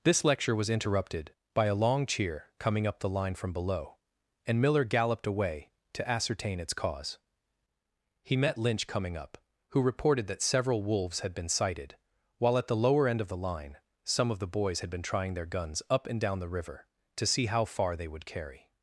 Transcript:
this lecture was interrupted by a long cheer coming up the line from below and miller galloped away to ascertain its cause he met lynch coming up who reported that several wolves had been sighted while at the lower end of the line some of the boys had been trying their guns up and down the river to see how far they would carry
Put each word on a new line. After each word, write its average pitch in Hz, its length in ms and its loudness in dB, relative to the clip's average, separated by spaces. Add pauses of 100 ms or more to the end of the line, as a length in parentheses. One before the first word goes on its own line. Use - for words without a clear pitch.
this 170 220 4
lecture 135 300 4
was 107 160 0
interrupted 98 600 0 (220)
by 110 140 4
a 101 80 4
long 127 320 4
cheer 85 500 -2
coming 107 300 2
up - 140 -2
the 101 80 0
line 95 260 0
from 92 180 -6
below 87 440 -4 (500)
and 117 120 2
miller 143 240 4
galloped 117 440 0
away 98 420 -2 (240)
to - 160 -4
ascertain 110 500 -2
its 85 140 -6
cause - 460 -6 (1040)
he - 120 -2
met 131 240 0
lynch 113 300 0
coming 90 300 -4
up 73 200 -12 (320)
who 139 120 2
reported 127 460 2
that 95 140 -6
several 127 420 2
wolves 101 360 0
had 92 160 -6
been 90 140 -6
sighted 78 460 -2 (420)
while 120 200 4
at 123 100 0
the 117 100 2
lower 131 320 4
end 117 100 0
of 107 80 -2
the 92 100 -6
line 80 380 -6 (300)
some 120 260 2
of 101 80 -2
the 101 80 -2
boys 95 320 -2
had 95 100 -6
been 87 140 -6
trying 95 300 -2
their 87 120 -4
guns 85 440 -6
up 131 180 0
and 113 140 -2
down 98 180 0
the 87 100 -6
river 85 380 -6 (300)
to - 80 -2
see 120 220 0
how 113 180 0
far 90 320 -2
they 82 100 -6
would 78 180 -12
carry 73 440 -10 (140)